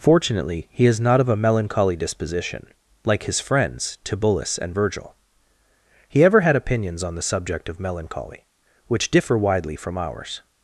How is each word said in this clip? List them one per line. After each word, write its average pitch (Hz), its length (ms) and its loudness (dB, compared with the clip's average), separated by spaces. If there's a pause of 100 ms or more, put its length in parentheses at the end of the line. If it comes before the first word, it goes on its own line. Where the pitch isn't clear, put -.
Fortunately 95 680 2
he 123 160 4
is 113 120 2
not 123 220 4
of 127 80 0
a 113 60 2
melancholy 107 600 2
disposition, 82 680 -6 (400)
like 107 180 0
his - 160 -4
friends 90 640 -2
Tibullus 98 540 -2
and 87 160 -6
Virgil. 95 420 -4 (920)
He 143 160 4
ever 202 160 6
had 165 160 4
opinions 95 480 -2
on 85 120 -6
the 85 60 -6
subject 87 460 -4
of 85 140 -10
melancholy - 640 -8 (420)
which - 240 0
differ 147 260 4
widely 95 380 0
from 87 220 -8
ours. - 440 -8 (220)